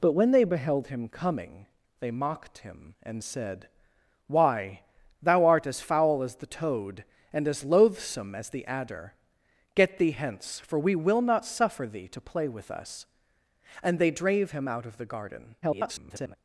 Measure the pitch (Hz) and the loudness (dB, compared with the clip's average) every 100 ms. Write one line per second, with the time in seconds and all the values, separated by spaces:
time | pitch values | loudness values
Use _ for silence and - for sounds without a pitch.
0 | 175 151 233 262 208 170 143 143 127 131 | 4 4 6 6 4 2 0 -2 -2 -8
1 | 113 - 180 143 85 82 101 _ _ _ | -8 -4 -2 -2 -8 -16 -20 _ _ _
2 | 123 120 143 156 - - 107 - 80 - | -8 -4 -4 -6 -12 -18 -18 -18 -20 -16
3 | - 110 - - 107 95 - _ _ _ | -12 -10 -8 -8 -8 -10 -14 _ _ _
4 | _ _ - 156 156 117 98 98 _ _ | _ _ -2 4 4 2 -6 -12 _ _
5 | _ _ 165 180 165 160 147 127 - 156 | _ _ 4 6 6 6 2 -8 -2 2
6 | 160 143 127 - - - 160 123 98 95 | 4 2 -2 -8 -14 -6 -2 -2 -6 -12
7 | - _ _ 151 147 143 139 175 220 190 | -18 _ _ -4 -2 -4 4 8 8 6
8 | - 127 98 101 113 135 - 131 123 87 | -8 -8 -8 -10 -10 -10 -6 -8 -6 -10
9 | 85 _ _ _ _ _ _ - 185 190 | -14 _ _ _ _ _ _ 4 4 4
10 | 165 127 143 98 - - - 156 175 185 | 0 0 -6 -8 -14 -14 -4 0 0 2
11 | 160 226 240 226 - - 233 - 120 104 | 2 2 2 0 -2 0 0 0 -8 -8
12 | 92 131 - 170 151 110 - - - - | -12 -16 -8 -4 -4 -6 -10 -12 -12 -16
13 | - _ _ _ _ _ _ - 185 175 | -18 _ _ _ _ _ _ -6 -2 2
14 | 170 - 185 202 196 147 135 117 117 110 | 2 2 0 0 -2 -4 -6 -6 -8 -12
15 | 113 113 104 58 113 113 165 165 226 - | -10 -10 -10 -14 -18 -6 -2 -2 -4 -8
16 | - - 135 - | -14 -12 -12 -12